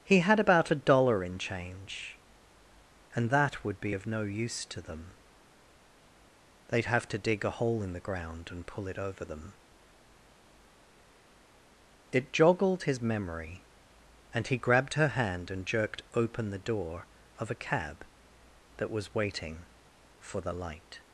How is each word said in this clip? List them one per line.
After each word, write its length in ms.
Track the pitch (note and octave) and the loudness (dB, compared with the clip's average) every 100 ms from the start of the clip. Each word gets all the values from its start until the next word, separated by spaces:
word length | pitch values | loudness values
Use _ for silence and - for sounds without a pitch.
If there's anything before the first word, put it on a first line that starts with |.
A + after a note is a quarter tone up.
He 160 | - F#3+ | 6 6
had 200 | E3+ G#3+ | 8 6
about 320 | G#3 E3+ - | 8 6 6
a 40 | |
dollar 480 | D3+ - C3+ B2+ G#2 | 2 6 8 8 4
in 140 | F2+ F2+ | 0 -6
change, 800 | - F#2+ F2+ F#2 F#2+ - - - - - - - - - - - - | -6 -6 -8 -12 -14 -12 -14 -16 -20 -20 -20 -20 -20 -20 -20 -20 -8
and 140 | - A#2 | -2 2
that 340 | C#3+ C#3+ - | 4 2 0
would 160 | G#2+ G2 | -6 -4
be 160 | G#2 | -4
of 140 | G2 A2+ | -4 -4
no 160 | A2 | -4
use 420 | G#2 G2+ A#2 - - | -4 -4 -4 -6 -10
to 140 | - | -12
them. 360 | F2 D#2+ F2 - - - - - - - - - - - - - - - - | -10 -12 -14 -20 -20 -20 -20 -20 -20 -20 -20 -20 -20 -20 -20 -20 -20 -20 -2
They'd 160 | A#2+ | -2
have 240 | A2+ A#2 - | 2 0 0
to 100 | G#2+ | -4
dig 260 | A2+ G#2 | -2 0
a 60 | G#2 | -2
hole 320 | - A#2 A2+ | 0 0 0
in 100 | F#2+ | -4
the 80 | F2 | -6
ground 480 | - F#2 E2 E2 E2+ | -6 -6 -6 -10 -10
and 160 | F2+ - | -12 -10
pull 200 | - F#2+ | -8 -8
it 120 | F#2+ | -6
over 260 | G2 F#2 | -8 -8
them... 300 | E2+ D2+ E2+ - - - - - - - - - - - - - - - - - - - - - - - - - - | -10 -10 -12 -18 -20 -20 -20 -20 -20 -20 -20 -20 -20 -20 -20 -20 -20 -20 -20 -20 -20 -20 -20 -20 -20 -20 -20 -20 0
It 220 | C3 C3+ | 0 0
joggled 520 | - D#3+ F3+ F#3+ F#3 | 6 6 6 2 2
his 200 | - B2+ | -2 0
memory, 640 | A#2 A2 F#2 E2 D#2+ F2+ - - - - - - - | 0 0 -2 -6 -8 -14 -18 -20 -20 -20 -20 -20 -6
and 160 | A#2 - | -6 -2
he 120 | B2+ | 0
grabbed 340 | - B2 C#3 | 6 4 4
her 160 | D3+ D3+ | 2 2
hand 400 | C3 G#2+ F2+ F2 | 2 0 -2 -4
and 160 | F#2+ | -6
jerked 380 | F#2 A2+ G#2+ - - | -2 0 0 -4 -4
open 380 | A#2+ A#2 - G#2+ | 0 0 -2 -4
the 80 | G2 | -4
door 480 | G#2+ G#2+ E2 F2 - - - - | -4 -2 -4 -8 -14 -20 -20 -10
of 100 | A2 | -8
a 60 | |
cab 500 | B2 - C3+ D2+ D2+ - - - - - - - - | -8 -2 -2 -4 -12 -18 -20 -20 -20 -20 -20 -20 -8
that 140 | G#2+ | -4
was 240 | A2 G2 | -4 -4
waiting 500 | A2+ G#2 - D#2+ E2 F2 - - - - - | -2 -2 -4 -10 -12 -16 -20 -20 -20 -20 -20
for 200 | - G2+ | -8 -6
the 140 | F2+ | -4
light. 480 | F2 F2 D#2 - - - | -6 -8 -12 -16 -20 -20